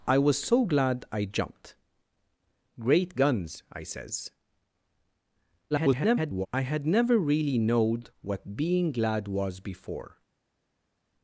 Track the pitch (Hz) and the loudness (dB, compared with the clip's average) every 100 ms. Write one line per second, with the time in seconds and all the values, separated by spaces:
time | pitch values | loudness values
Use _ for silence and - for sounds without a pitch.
0 | - 135 143 135 - 247 214 143 131 127 | 2 2 4 0 2 2 2 0 0 -2
1 | - 107 101 101 92 - - - _ _ | -4 -4 -2 -4 -6 -8 -20 -20 _ _
2 | _ _ _ _ _ _ _ - 113 165 | _ _ _ _ _ _ _ -6 2 2
3 | 180 - 143 117 82 - _ 80 80 64 | 2 2 2 2 -2 -10 _ -12 -10 -12
4 | 58 - - _ _ _ _ _ _ _ | -10 -10 -12 _ _ _ _ _ _ _
5 | _ _ _ _ _ _ _ 147 151 127 | _ _ _ _ _ _ _ 0 2 2
6 | 202 240 156 95 95 127 131 151 143 208 | 2 2 0 -4 -2 -2 -2 -2 2 2
7 | 240 233 147 151 151 127 110 120 110 120 | 4 2 2 2 2 2 2 4 2 0
8 | 120 _ 101 98 - 107 165 180 175 120 | -6 _ -6 -6 -6 -4 0 0 0 0
9 | 110 110 101 98 98 95 95 92 - 80 | 0 -2 -2 -2 -2 -4 -10 -10 -8 -8
10 | - - _ _ _ _ _ _ _ _ | -10 -18 _ _ _ _ _ _ _ _
11 | _ _ | _ _